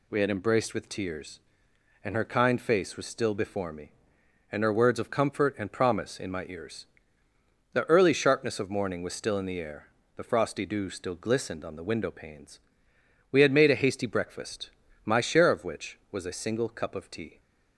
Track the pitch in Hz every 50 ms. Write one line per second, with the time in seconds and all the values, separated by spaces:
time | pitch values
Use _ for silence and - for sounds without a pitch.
0 | _ _ 110 104 101 98 101 92 87 113 113 113 - - - 113 - _ - -
1 | 98 87 80 78 85 - - _ _ _ _ _ _ _ _ _ _ _ _ _
2 | - 104 95 113 104 - - 127 123 127 123 117 - - 117 98 85 - - -
3 | - - - - 117 110 104 101 107 - - 101 90 82 76 76 73 - _ _
4 | _ _ _ _ _ _ _ _ _ _ - 104 110 110 104 110 120 123 113 113
5 | 107 - - - 143 143 - - 147 139 - - 107 95 - - 131 123 110 95
6 | 76 - - - 95 92 92 92 90 - 92 82 76 - - - - _ _ _
7 | _ _ _ _ _ _ _ _ _ _ _ _ _ _ _ 123 123 - 160 185
8 | 190 175 - - - 143 135 - - 117 - - 107 90 101 101 101 95 90 87
9 | 87 87 - - - 113 104 98 95 92 92 87 82 76 73 71 - _ _ _
10 | _ _ _ - - - - 117 110 - - - 98 85 107 104 98 90 - -
11 | - 95 87 85 - 107 123 139 - - 90 78 78 82 78 78 82 98 113 113
12 | 98 85 - - - 78 76 73 73 - - - _ _ _ _ _ _ _ _
13 | _ _ _ _ _ _ - 135 143 139 131 147 156 147 131 - 139 131 - -
14 | - 113 - 107 90 - - - - - - - - - _ _ _ _ _ _
15 | _ 107 110 120 117 - - 156 175 156 110 82 - 87 76 - - - - _
16 | _ _ - 101 87 90 90 - - 113 110 110 117 110 _ - - - - 95
17 | - _ - - 82 73 - _ _ _ _ _ _ _ _